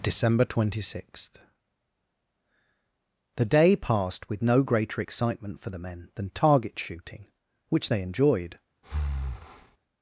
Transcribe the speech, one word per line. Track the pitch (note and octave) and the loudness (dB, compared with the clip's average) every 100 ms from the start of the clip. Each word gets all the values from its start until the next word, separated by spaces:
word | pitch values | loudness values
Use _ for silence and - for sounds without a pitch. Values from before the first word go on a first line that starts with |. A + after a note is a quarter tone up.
December | G#2 - A#2 A2+ | 0 2 2 2
twenty | B2 - G#2+ A2 - | 2 0 -2 0 -2
sixth. | - _ - - - _ _ _ _ _ _ _ _ _ _ _ _ _ _ _ _ _ _ _ | -4 _ -10 -10 -12 _ _ _ _ _ _ _ _ _ _ _ _ _ _ _ _ _ _ _
The | - | -4
day | A2 D3+ E3+ | 2 6 6
passed | G3 - A2 F#2 - - | 4 2 0 0 -4 -6
with | G#2 | -2
no | A#2 B2 | 2 4
greater | C3+ A2+ G#2+ - | 4 0 0 -4
excitement | G2+ - A#2 G2+ G#2 - | -4 -2 -2 -2 -10 -10
for | A2 | -10
the | F2+ | -10
men | F2+ F2 F2 | -10 -12 -14
than | - G2 | -8 -8
target | - D#3 C#3+ G#2+ - | 2 4 4 2 -8
shooting, | - - - - G2+ _ _ _ _ | -8 -10 -14 -18 -20 _ _ _ _
which | D#3 - | -2 0
they | A2 | -2
enjoyed. | F#2 F2+ D3 G#2+ F2 - _ _ - D2 C#2+ C#2 C2 A#1 - - - _ _ _ | -2 2 2 2 -4 -14 _ _ -8 -4 -2 -4 -6 -8 -16 -20 -20 _ _ _